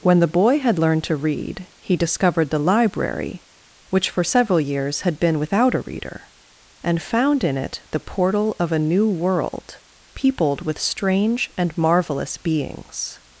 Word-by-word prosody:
When 180 -1 +5
the 170 - +5
boy 195 - +4
had 235 - +1
learned 160 -1 +2
to 160 - 0
read, 155 +5 -4
he 185 - 0
discovered 170 -2 +1
the 155 - 0
library, 200 +7 0 0.5
which 190 0 +2
for 180 - -1
several 190 -1 +3
years 140 -1 -2
had 175 -5 -1
been 165 -2 +2
without 200 +12 +2
a - - 0
reader, - - -11 0.5
and 170 -1 0
found 260 +5 +1
in 145 -6 +1
it 135 0 -6
the 155 - -1
portal 205 +5 -1
of 170 -1 -1
a 160 - +1
new 175 +8 +2
world, 185 -2 -2 0.4
peopled 170 - 0
with 155 -1 -4
strange 205 +5 0
and 175 -3 -2
marvelous 165 -3 +1
beings. 160 -4 -5
175 Hz, 160 wpm, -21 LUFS, 155-200 Hz, 0.5 s, When